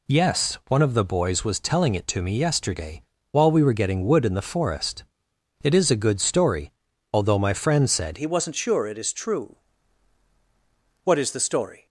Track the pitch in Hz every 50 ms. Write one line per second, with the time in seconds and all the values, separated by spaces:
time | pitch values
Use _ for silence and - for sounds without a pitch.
0 | _ - 135 156 180 170 - - - - - - _ _ 127 143 151 139 120 117
1 | 101 90 95 90 87 90 92 - - 113 92 - - - 151 175 180 135 98 87
2 | - - - 98 87 90 101 117 156 170 147 - - - 90 87 80 78 80 -
3 | _ _ _ _ _ _ - 143 156 160 156 160 147 135 117 107 104 92 95 95
4 | 92 107 156 165 117 107 90 98 - - - 175 165 107 78 73 - - - -
5 | - _ _ _ _ _ _ _ _ _ _ _ - 143 156 190 180 151 127 107
6 | 104 110 104 98 - - - 175 180 143 92 76 73 - _ _ _ _ _ _
7 | _ _ - 107 101 107 104 98 101 98 98 - - 156 151 147 139 120 - -
8 | 87 78 82 - 147 156 175 175 170 170 147 - - 247 214 156 107 104 107 107
9 | 104 - - - - 226 214 151 104 - - _ _ _ _ _ _ _ _ _
10 | _ _ _ _ _ _ _ _ _ _ _ _ _ _ _ _ _ _ _ _
11 | _ 185 170 147 131 - - 131 - - - 139 107 92 87 - _ _